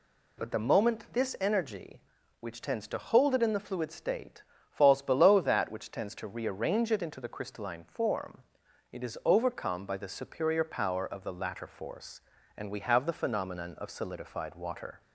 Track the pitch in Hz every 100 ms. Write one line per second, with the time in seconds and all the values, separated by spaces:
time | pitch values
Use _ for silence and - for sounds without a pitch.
0 | _ _ _ - 117 113 117 170 233 226
1 | - 240 262 - 196 208 135 101 - -
2 | _ _ _ _ 117 - - 117 - 107
3 | - 233 285 247 226 208 - 185 156 -
4 | - 87 65 - - _ _ - 143 135
5 | - 131 180 208 135 107 - 107 - -
6 | 107 - 104 113 110 95 123 214 220 214
7 | 165 - 123 - 123 - 101 85 85 -
8 | 226 139 - - - _ _ _ _ 120
9 | 120 113 - 196 247 240 104 90 98 98
10 | 98 - 123 - 160 160 160 - 101 92
11 | 95 98 95 90 92 87 87 - 76 -
12 | - - _ _ _ - 107 101 110 123
13 | 147 160 143 110 95 90 87 85 - -
14 | 98 87 82 87 78 82 87 85 - -
15 | _